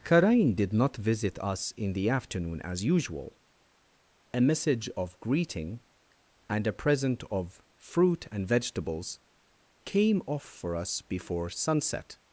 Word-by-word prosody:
Karain 200 Hz, +7 st, +7 dB
did 100 Hz, -2 st, 0 dB
not 130 Hz, +4 st, +3 dB
visit 110 Hz, -2 st, -1 dB
us 95 Hz, 0 st, -3 dB
in 100 Hz, -3 st, -2 dB
the 100 Hz, +3 st, 0 dB
afternoon 90 Hz, -10 st, -2 dB
as 90 Hz, +4 st, -4 dB
usual. 145 Hz, -, 0 dB, 1.0 s
A 125 Hz, -, +1 dB
message 145 Hz, -3 st, +3 dB
of 90 Hz, -1 st, -6 dB
greeting 115 Hz, -, -2 dB, 0.7 s
and 105 Hz, +1 st, 0 dB
a 110 Hz, -, +1 dB
present 135 Hz, -4 st, +1 dB
of 95 Hz, -2 st, -5 dB
fruit 175 Hz, 0 st, +2 dB
and 100 Hz, -3 st, -4 dB
vegetables 120 Hz, -9 st, -1 dB, 0.7 s
came 205 Hz, -1 st, +4 dB
off 145 Hz, 0 st, -3 dB
for 85 Hz, -1 st, -7 dB
us 85 Hz, +3 st, -2 dB
before 85 Hz, -2 st, -5 dB
sunset. 145 Hz, -, -1 dB
110 Hz, 130 wpm, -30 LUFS, 90-145 Hz, 1.0 s, Karain